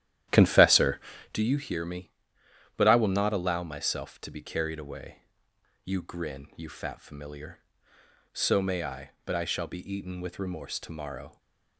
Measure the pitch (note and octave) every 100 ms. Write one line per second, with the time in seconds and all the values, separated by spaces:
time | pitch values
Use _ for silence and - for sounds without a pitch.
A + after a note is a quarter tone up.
0 | _ _ _ - F#2+ - E2+ - C#2+ -
1 | - - - - A2 C#3+ - E2+ E2+ F2+
2 | F#2+ _ _ _ _ _ _ - G#2 A#2+
3 | G#2 G2 G#2 G2+ F2+ F2 E2+ D2 - -
4 | C2+ - - D2+ - - D#2+ D#2 C#2+ C#2
5 | C#2+ - _ _ _ _ _ _ - F#2+
6 | E2 F2 D#2+ C2+ C#2 - D#2+ - D2+ A#1+
7 | - D2 D2 D2 E2 F2+ _ _ _ _
8 | _ _ _ - - G2+ F#2+ F#2 D2+ C2
9 | C#2 _ - F2 E2+ - E2+ F2+ F#2+ G2
10 | F2+ F2+ F2 - F#2+ E2+ C#2+ - - D#2+
11 | D2 C2 C#2+ - _ _ _